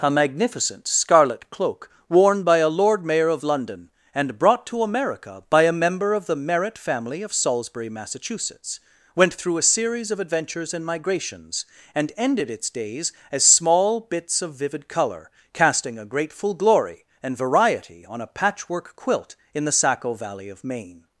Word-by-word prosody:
A 145 - +4
magnificent 150 - 0
scarlet - - +4
cloak 485 -3 -5 0.2
worn 195 +3 +6
by 170 -2 +5
a 160 -1 +3
lord 200 +3 +2
mayor 160 0 +2
of 160 -2 -2
London 125 -12 -4 0.3
and 140 -2 -3
brought 215 +8 +4
to 235 -1 -5
America 225 - -4
by 155 0 +7
a 165 +1 +5
member 185 +5 0
of 205 -4 -4
the - - -2
Merritt 175 +8 -2
family 120 - -5
of 210 -1 -10
Salisbury, 120 - -2
Massachusetts, 110 -2 -8 0.4
went 185 0 +5
through 170 -1 -4
a 155 - +7
series 230 0 +1
of 215 -1 -4
adventures 165 -2 -5
and 170 -1 -7
migrations, 165 - -5 0.3
and 150 0 -2
ended 260 - -1
its 110 - -5
days 120 +10 -6 0.2
as 135 -1 +1
small 185 +7 +7
bits 170 -6 -2
of 170 -5 -8
vivid 145 +2 -7
color - - -3 0.2
casting 115 -2 +2
a 105 - -13
grateful 155 - -4
glory 210 +4 +2 0.2
and 130 -1 -6
variety 120 -8 +1
on 115 +3 -11
a 110 - -10
patchwork 185 -3 -4
quilt - - -4 0.2
in 150 0 -4
the 150 - -1
Saco 120 -3 +2
valley 100 -2 -12
of 100 -1 -18
Maine. 110 -10 -10
160 Hz, 165 wpm, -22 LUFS, 130-195 Hz, 0.4 s, by